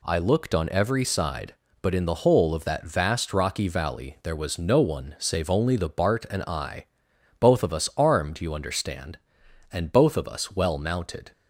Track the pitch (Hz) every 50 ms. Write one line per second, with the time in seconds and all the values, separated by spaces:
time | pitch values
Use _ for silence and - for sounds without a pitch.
0 | - - 85 87 87 104 143 160 - - - 82 82 80 - 95 104 113 135 131
1 | 127 - - - 85 71 67 - - - - _ _ _ _ _ - - 90 92
2 | 90 85 82 - - 175 170 123 85 80 80 80 - 82 78 - - 82 - 92
3 | 87 98 117 123 - - - 95 92 95 - - 104 92 82 90 80 73 60 57
4 | 64 67 - _ - 82 82 76 76 73 - - 85 85 123 156 143 82 76 69
5 | 65 71 - - - - - 85 78 - 92 104 117 127 131 110 87 78 - -
6 | 87 98 113 113 - - 104 98 - - 87 78 71 - - - - _ _ _
7 | _ _ _ _ _ _ _ _ - 120 127 - - 85 80 78 - - _ -
8 | 143 160 147 95 78 73 76 - 82 80 78 76 73 - - - - - 67 67
9 | 65 69 - - _ _ _ _ - - - - - _ - 90 82 80 - 123
10 | 151 151 - - 76 - - - - - 101 95 92 90 78 71 76 82 87 87
11 | 85 - - - - - _ _ _